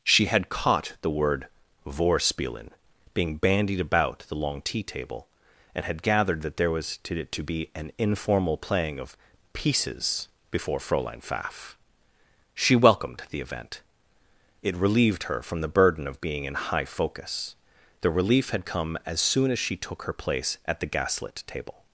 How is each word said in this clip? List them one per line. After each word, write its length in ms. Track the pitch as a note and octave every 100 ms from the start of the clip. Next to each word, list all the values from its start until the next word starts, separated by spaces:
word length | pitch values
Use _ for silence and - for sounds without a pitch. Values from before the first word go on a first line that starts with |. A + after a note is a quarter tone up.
She 220 | - -
had 240 | G#2 A2 F#2
caught 440 | - C3+ F#2+ - -
the 80 | E2
word 340 | D2 D2 C#2+ - _ _ _
"Vorspielen" 840 | D2+ C#2+ E2+ D#2+ - - C2 A1+ A1 - _ _ _
being 240 | - E2+ D#2
bandied 420 | F#2+ G2 G2+ F#2+
about 460 | D#2+ E2+ C#2+ - -
the 60 |
long 280 | D2+ D2 C#2+
tea 200 | - A2+
table, 440 | - - B1 A#1 - _ _ _ _ -
and 80 |
had 180 | - E2
gathered 400 | A2 G#2+ G2 E2
that 140 | D#2 -
there 160 | F2
was 260 | D#2+ D2+ -
to 220 | - E2+ C#2+
to 180 | -
be 240 | D2+ E2 D#2+ -
an 160 | D#2 -
informal 580 | G#2 G#2 - G2 F2 D#2
playing 420 | - G2 D#2+ C#2
of 200 | B1+ - _ _ _
"pieces" 760 | - D3+ C3+ - - - - - _ _
before 300 | F2 - C#2+
Fräulein 420 | - D2+ A#1 A1+
Pfaff. 540 | - A#1 - - - - _ _ _ _ _ _ _
She 220 | - - B2
welcomed 480 | A#2+ G2+ C2 B1 -
the 120 | D2
event. 400 | B1 B1 A1+ - _ _ _ _ _ _ _ _
It 140 | G#2 F2
relieved 480 | G2 A2 A#2 F2+
her 180 | - B1+
from 180 | - E2+
the 160 | D#2 G2
burden 320 | F#2+ D#2+ C#2
of 140 | C#2
being 240 | E2 D2 C#2
in 80 |
high 320 | C#2+ - D#2+ C#2
focus 680 | - E2 - - - - - _ _ _ _
the 80 | F2+
relief 420 | E2+ F#2+ C3 -
had 120 | G#2
come 340 | - F#2 D#2+ E2 -
as 140 | -
soon 320 | - C3+ C3
as 80 | A#2+
she 160 | - F#2+
took 280 | - -
her 100 | -
place 440 | - - C2+ - -
at 160 | - E2
the 60 | D#2
gaslit 580 | D2 C2 - G#1+ - -
table. 380 | - - - _